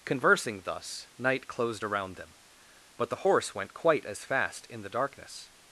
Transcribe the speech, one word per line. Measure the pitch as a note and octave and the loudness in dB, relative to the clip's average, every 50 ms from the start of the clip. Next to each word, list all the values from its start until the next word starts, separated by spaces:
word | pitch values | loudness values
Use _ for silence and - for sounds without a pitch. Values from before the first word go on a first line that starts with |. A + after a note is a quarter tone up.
| _ | _
Conversing | - D3+ B2+ B2+ F3 G3+ F3+ - A#2+ G#2+ F#2+ - | -2 -2 2 6 6 6 6 2 -4 -6 -4 -4
thus, | F2 D#2+ - - - - - - - - | -6 -6 -6 -6 -10 -10 -10 -12 -14 -10
night | - A#2+ C3 C3 C3 - | -2 0 0 0 0 -4
closed | - - - A#2+ A#2 A2+ G2 A2+ | -8 -2 0 0 0 0 -2 -2
around | G#2 G2+ G2+ G2 F#2 F2+ | 0 0 0 -2 -4 -8
them, | - E2 E2 - - - - - - - - - - - - - | -12 -16 -16 -18 -20 -20 -20 -20 -20 -20 -20 -20 -20 -20 -20 -2
but | - A#2+ - | -2 -2 -2
the | - - - | -2 2 4
horse | F#3+ F#3 B2 - - - | 6 6 6 4 0 -6
went | G#2 G2 G#2 - | -6 -8 -8 -8
quite | - - E3 D#3 B2 - | 2 4 4 4 4 0
as | - G2+ - - | -6 -10 -10 -6
fast | - C3+ C3 G#2+ F2+ - - - | -2 0 0 0 0 -4 -10 -14
in | - A#2+ A2+ G2+ | -12 -12 -12 -10
the | G2 | -4
darkness. | A2 A#2 C#3 C3+ - - - - - - - - - - - - | -2 -2 -2 -2 -4 -14 -18 -16 -16 -16 -16 -18 -20 -20 -20 -20